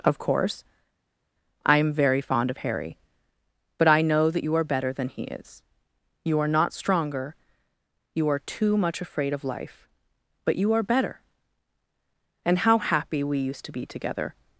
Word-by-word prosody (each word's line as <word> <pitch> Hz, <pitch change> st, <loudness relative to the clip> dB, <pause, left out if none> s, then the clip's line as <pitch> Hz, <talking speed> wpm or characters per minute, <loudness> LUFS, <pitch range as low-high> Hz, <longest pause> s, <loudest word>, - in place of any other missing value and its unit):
Of -, -, +3 dB
course, -, -, -1 dB, 1.0 s
I 150 Hz, +1 st, +7 dB
am 150 Hz, 0 st, +2 dB
very 140 Hz, -2 st, +3 dB
fond 125 Hz, -2 st, 0 dB
of -, -, -7 dB
Harry. -, -, -5 dB, 0.8 s
But 165 Hz, -1 st, +6 dB
I 155 Hz, 0 st, +8 dB
know 155 Hz, 0 st, +3 dB
that 175 Hz, -1 st, -3 dB
you 155 Hz, +1 st, 0 dB
are 165 Hz, -, +3 dB
better 130 Hz, -4 st, -1 dB
than 130 Hz, -1 st, -4 dB
he -, -, -8 dB
is. -, -, -12 dB, 0.6 s
You 155 Hz, -2 st, +1 dB
are 150 Hz, -, +1 dB
not 155 Hz, +1 st, +2 dB
stronger, 150 Hz, -6 st, -2 dB, 0.8 s
you 160 Hz, -1 st, 0 dB
are 145 Hz, -1 st, +1 dB
too 210 Hz, +7 st, 0 dB
much 170 Hz, -4 st, 0 dB
afraid 145 Hz, -5 st, -3 dB
of 140 Hz, -1 st, -5 dB
life, 130 Hz, -2 st, -8 dB, 0.6 s
but -, -, +1 dB
you 205 Hz, +4 st, +2 dB
are 225 Hz, 0 st, +2 dB
better. 240 Hz, +5 st, 0 dB, 1.2 s
And 175 Hz, +1 st, +3 dB
how 225 Hz, +2 st, +5 dB
happy 155 Hz, -5 st, 0 dB
we 145 Hz, -1 st, -1 dB
used 135 Hz, 0 st, -5 dB
to -, -, -9 dB
be -, -, -6 dB
together! -, -, -6 dB
155 Hz, 170 wpm, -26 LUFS, 140-170 Hz, 1.2 s, I